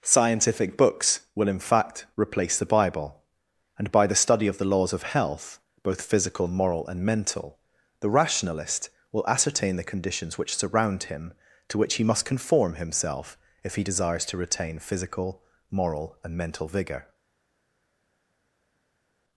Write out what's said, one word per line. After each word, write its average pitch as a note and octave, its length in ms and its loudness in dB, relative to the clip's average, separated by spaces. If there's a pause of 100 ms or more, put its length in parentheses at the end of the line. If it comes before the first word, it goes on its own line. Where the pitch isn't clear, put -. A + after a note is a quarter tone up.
Scientific A2+ 720 2
books - 580 4
will, G#2 120 2
in G2 120 0
fact, - 560 2
replace G2+ 420 0
the G#2+ 80 -2
Bible, E2+ 560 0 (560)
and G#2+ 140 -4
by G#2 160 8
the G2 80 0
study A2 320 4
of G2+ 100 -2
the G2 120 0
laws F#2+ 240 2
of F2+ 100 -4
health, - 560 -4 (240)
both F#2+ 220 -2
physical, F#2 420 0
moral, F2+ 400 0
and F2+ 160 -6
mental, G#2 540 -2 (420)
the G#2 100 -2
Rationalist G2+ 800 0 (220)
will - 160 0
ascertain A#2 480 0
the F2 160 -6
conditions F2 460 -6
which - 180 -4
surround G2+ 480 0
him E2 300 -10 (340)
to - 100 -4
which - 180 2
he A2+ 100 2
must A2 180 2
conform B2 520 2
himself D#2+ 600 -6 (240)
if - 140 -8
he G2+ 80 -2
desires F2 400 -2
to - 140 -6
retain E2 420 -4
physical, F#2 640 -6 (280)
moral, E2 540 -2
and E2 140 -8
mental E2 320 -6
vigour. E2+ 400 -6 (2250)